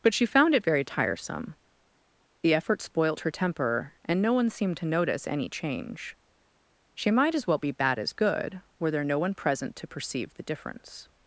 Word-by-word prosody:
But 230 Hz, -, +5 dB
she 240 Hz, -, +4 dB
found 280 Hz, +6 st, +6 dB
it 240 Hz, -, +3 dB
very 150 Hz, -5 st, +3 dB
tiresome. -, -, -3 dB, 0.9 s
The 165 Hz, -, +5 dB
effort 165 Hz, +7 st, +1 dB
spoilt 160 Hz, -1 st, 0 dB
her 160 Hz, -, -1 dB
temper, 145 Hz, -8 st, -1 dB
and 170 Hz, +3 st, +1 dB
no 225 Hz, +3 st, +3 dB
one 245 Hz, -1 st, +4 dB
seemed 195 Hz, -6 st, -2 dB
to 175 Hz, -, -6 dB
notice 165 Hz, +2 st, 0 dB
any -, -, -2 dB
change. -, -, -6 dB, 0.8 s
She 210 Hz, -, 0 dB
might 275 Hz, +8 st, +5 dB
as 290 Hz, -, -2 dB
well 160 Hz, -3 st, +4 dB
be 145 Hz, -1 st, -3 dB
bad 130 Hz, -3 st, +1 dB
as 105 Hz, -, -2 dB
good 205 Hz, -3 st, -1 dB, 0.2 s
were 160 Hz, -2 st, 0 dB
there 145 Hz, -1 st, 0 dB
no 145 Hz, 0 st, +1 dB
one 185 Hz, +4 st, 0 dB
present 140 Hz, -7 st, -2 dB
to -, -, -11 dB
perceive -, -, -6 dB
the -, -, -12 dB
difference. -, -, -10 dB
170 Hz, 190 wpm, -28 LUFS, 150-215 Hz, 0.9 s, found